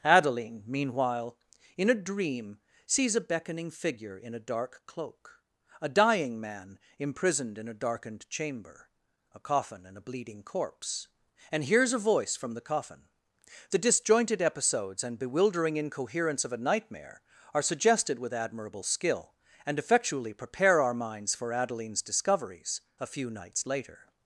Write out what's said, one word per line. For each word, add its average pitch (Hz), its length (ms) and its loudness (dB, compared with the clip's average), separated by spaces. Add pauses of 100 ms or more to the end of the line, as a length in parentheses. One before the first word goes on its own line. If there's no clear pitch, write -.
Adeline, 120 600 4
meanwhile, 123 720 0 (400)
in 190 120 4
a 254 60 6
dream 170 600 -4 (280)
sees 247 300 2
a 226 60 2
beckoning 165 500 -4
figure 107 460 -6
in 113 160 -10
a 117 60 -8
dark 117 460 -4
cloak, - 560 -12 (380)
a 151 100 -4
dying 156 500 4
man 101 400 -12 (180)
imprisoned 143 600 -2
in 110 100 -10
a 117 60 -10
darkened 110 560 -6
chamber, 120 600 -8 (440)
a 101 60 -20
coffin 113 460 -2
and 95 120 -16
a 101 40 -16
bleeding 113 420 -10
corpse, - 640 -6 (440)
and 156 140 -2
hears 226 280 4
a 262 40 0
voice 196 380 2
from 120 180 -8
the 113 80 -10
coffin. 143 420 -6 (680)
The 196 80 0
disjointed 220 640 4
episodes 123 600 0
and 120 160 -6
bewildering 160 580 2
incoherence 151 680 -2
of 123 100 -2
a 120 40 -4
nightmare 113 640 -2 (320)
are 147 100 2
suggested 139 540 2
with 120 160 -4
admirable 110 500 -6
skill, - 500 0 (320)
and 143 120 0
effectually 143 560 2
prepare 175 480 4
our 123 120 2
minds 110 420 -4
for 117 180 -6
Adeline's 117 480 -2
discoveries 113 800 -2 (180)
a 127 80 -4
few 131 220 -6
nights 98 380 -6
later. 131 440 -6 (140)